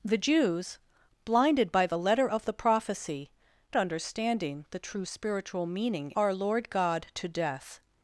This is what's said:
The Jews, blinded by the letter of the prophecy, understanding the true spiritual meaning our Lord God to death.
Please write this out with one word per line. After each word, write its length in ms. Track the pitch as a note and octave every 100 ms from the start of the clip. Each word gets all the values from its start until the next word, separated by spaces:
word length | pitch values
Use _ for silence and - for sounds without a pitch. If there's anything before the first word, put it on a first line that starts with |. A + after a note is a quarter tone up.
The 140 | G3 G#3+
Jews, 600 | C4+ D#4+ A3+ E3+ F3+ - _ _ _ _
blinded 460 | - A#3 C#4+ C#4 G#3
by 140 | F#3+
the 140 | F3+ E3+
letter 300 | F#3 A3+ C4
of 180 | A3
the 80 | -
prophecy, 760 | G#3+ A#3 A3 - G3 - C#3+ C#3+ _ _ _ _
understanding 920 | B3+ F#3 D#3+ - - A3+ A#3 D#3 C#3+ D3+
the 80 | F3+
true 260 | - G3+
spiritual 600 | F#3 - G#3+ G3+ - F#3
meaning 480 | E3+ F#3 A#3+ F3 C#3+ -
our 180 | G#3
Lord 360 | F#3+ G3 A3+ A#3
God 380 | G3 F3 E3 -
to 140 | - F3
death. 520 | E3+ D#3+ C3 - - _ _